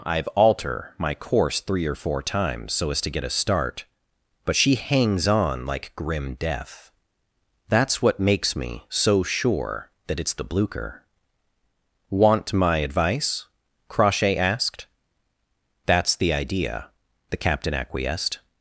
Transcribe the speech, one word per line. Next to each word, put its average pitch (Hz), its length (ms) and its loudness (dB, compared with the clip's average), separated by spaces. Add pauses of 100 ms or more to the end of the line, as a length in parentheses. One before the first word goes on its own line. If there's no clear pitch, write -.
I've 82 260 -2
alter 98 680 2
my 76 160 -2
course 82 460 0
three 92 260 -2
or 73 100 -2
four 69 260 -4
times 67 520 -4
so 82 180 -2
as 71 100 -2
to - 80 -4
get 71 140 -4
a 64 60 -6
start, 73 560 -2 (600)
but - 100 0
she 139 200 4
hangs 107 520 0
on 80 380 0
like 67 300 -6
grim 73 400 -4
death. - 560 -6 (800)
That's 117 320 2
what 117 180 4
makes 98 360 2
me 60 340 -8
so 98 340 2
sure 64 680 -2 (160)
that - 120 -2
it's 82 140 -2
the - 100 -6
Blucher." 62 600 -4 (1040)
"Want 107 440 4
my 87 260 4
advice?" 82 680 -2 (440)
Crawshay 101 460 2
asked. 95 520 -2 (1000)
"That's 87 300 2
the 85 180 0
idea," 71 560 -4 (420)
the - 60 -4
captain 80 360 -2
acquiesced. 65 680 -4 (220)